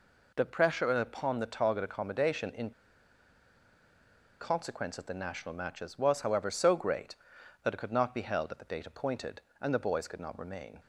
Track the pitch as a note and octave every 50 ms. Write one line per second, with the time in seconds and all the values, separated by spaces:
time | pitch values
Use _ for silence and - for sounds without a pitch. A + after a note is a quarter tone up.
0 | _ _ _ _ _ _ _ - B2+ - - - E3 E3 D3+ - F3+ B2 B2+ B2
1 | A#2 - - - - C3+ B2+ A#2+ A2+ A#2 - - A#2+ A2 A2 G2+ G2 G2 - -
2 | G2+ G2 G2 A#2+ C#3+ D#3+ D3+ - - F#2+ - - A#2 G#2+ - _ _ _ _ _
3 | _ _ _ _ _ _ _ _ _ _ _ _ _ _ _ _ _ _ _ _
4 | _ _ - _ _ _ _ _ - - E3 E3 - - - - G#2+ F2 - -
5 | - - F#2 F#2 F#2+ F2 E2 - - F2+ E2 F2+ F2+ F#2 - - F2+ E2 - -
6 | C3 C#3+ C#3+ C#3 - A2 G#2+ G#2 F#2 G2+ - - - E3+ F#3 E3 - G2 D#2+ -
7 | - - - _ - - - - - - - _ _ A#2+ - - - G2+ A2+ B2
8 | B2 A#2+ - B2 G2 - G#2+ E2+ D#2 D#2+ - - - - F2+ D#2+ - - - -
9 | - C3+ C3 A2+ - - - - _ _ _ _ - C#3+ C3+ A#2+ - G#2 F2 E2
10 | - - - E2 E2+ D#2 - - - F2 F#2+ F2+ C#2+ G#1+ G#1 - _